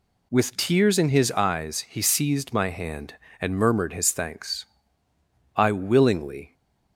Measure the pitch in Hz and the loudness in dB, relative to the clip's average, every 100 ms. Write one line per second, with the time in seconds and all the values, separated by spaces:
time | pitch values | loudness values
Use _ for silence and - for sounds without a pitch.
0 | _ _ _ 123 - - - 175 208 190 | _ _ _ 0 2 -4 0 4 4 4
1 | 151 139 123 - 98 82 78 - - 113 | 4 4 2 2 0 0 -6 -8 -10 -4
2 | - - 147 139 135 110 95 82 82 76 | -2 0 0 -2 -2 -2 -2 -4 -8 -8
3 | 71 - - - 95 95 113 110 85 87 | -12 -18 -20 -8 -4 2 2 2 -2 -2
4 | 85 - 82 - - - - _ _ _ | -4 -2 -8 -8 -10 -12 -12 _ _ _
5 | _ _ _ _ _ - 107 101 95 123 | _ _ _ _ _ 0 0 0 2 4
6 | 131 90 71 67 80 _ _ _ _ | 4 2 -6 -14 -18 _ _ _ _